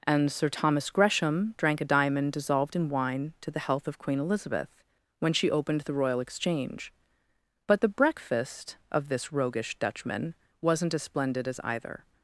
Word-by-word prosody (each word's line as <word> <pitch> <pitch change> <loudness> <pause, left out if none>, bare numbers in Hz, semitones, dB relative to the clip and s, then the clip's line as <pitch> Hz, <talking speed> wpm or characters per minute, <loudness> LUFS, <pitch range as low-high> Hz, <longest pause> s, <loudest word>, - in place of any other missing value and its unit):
and 145 -1 +4
Sir 150 +2 0
Thomas 145 -1 +1
Gresham 200 0 +3
drank 155 -1 +2
a - - -1
diamond 140 0 +3
dissolved 145 +1 0
in 165 -4 0
wine 135 +2 -2
to 160 - -7
the 155 - -4
health 140 +1 -1
of 150 - -5
Queen 140 -1 -2
Elizabeth, 200 +7 -3 0.4
when 165 0 +2
she 160 - +4
opened 150 0 0
the 150 - -5
Royal 130 -3 +1
Exchange; 145 +3 -3 0.8
but 205 +2 +5
the 230 - +5
breakfast 280 +10 0
of 150 -2 0
this 130 +3 -3
roguish 125 -5 -1
Dutchman 165 - -4 0.3
wasn't 165 0 +2
as 155 - -2
splendid 130 -3 -2
as 130 - -4
either. 115 -1 -5
145 Hz, 165 wpm, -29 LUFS, 135-160 Hz, 0.8 s, but